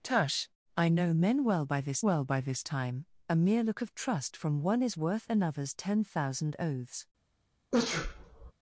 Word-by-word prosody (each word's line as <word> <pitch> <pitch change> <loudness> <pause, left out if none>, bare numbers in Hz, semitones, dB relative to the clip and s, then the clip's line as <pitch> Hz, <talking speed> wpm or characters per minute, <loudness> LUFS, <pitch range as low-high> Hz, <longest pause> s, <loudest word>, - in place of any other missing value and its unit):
Tush! 215 - +2 0.3
I 170 0 +4
know 170 0 +3
men 210 - +4
well 185 - +2
by 145 0 0
this 140 0 -2
well 170 -10 +2
by 135 0 +1
this 130 -1 -3
time: 135 -1 -4 0.2
a 170 - +3
mere 205 +8 +4
look 220 -1 -1
of 240 -3 -6
trust 160 - -3
from 150 -4 -1
one 210 +9 +2
is 235 -9 0
worth 190 +9 -2
another's 155 -10 0
ten 205 +3 0
thousand 150 -5 -3
oaths.' 135 -8 -5
165 Hz, 165 wpm, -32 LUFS, 140-205 Hz, 0.3 s, I